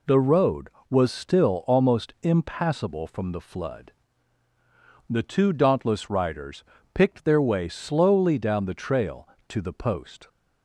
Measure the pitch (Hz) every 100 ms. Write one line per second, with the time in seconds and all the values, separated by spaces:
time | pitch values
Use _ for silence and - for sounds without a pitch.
0 | - 135 135 170 165 73 - _ _ 127
1 | 127 - - 185 135 90 - 127 131 117
2 | - _ 170 170 - - 170 143 98 76
3 | 80 - 92 87 - 95 82 58 - _
4 | _ _ _ _ _ _ _ _ _ _
5 | _ 113 - - 196 147 139 135 120 107
6 | - 98 87 73 71 - _ _ _ -
7 | 196 - 160 151 135 98 85 - - 151
8 | 185 196 180 139 107 104 95 90 - 135
9 | 92 65 - _ _ 117 87 - 123 90
10 | - - - _ _ _